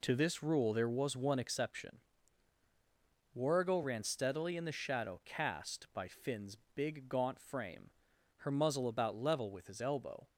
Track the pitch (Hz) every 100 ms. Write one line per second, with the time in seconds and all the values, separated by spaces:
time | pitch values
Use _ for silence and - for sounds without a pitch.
0 | - 127 160 - 151 156 113 110 117 123
1 | 143 131 135 135 117 - 117 - - -
2 | _ _ _ _ _ _ _ _ _ _
3 | _ _ _ 123 131 175 180 185 139 113
4 | 101 - 131 143 170 175 165 - - 127
5 | 107 90 - - 147 78 - - - -
6 | 92 - - 113 98 - _ - 147 151
7 | 131 131 127 127 - 135 98 76 50 _
8 | _ _ _ _ 147 139 156 139 123 113
9 | 113 101 139 156 107 98 - 92 123 143
10 | 71 50 -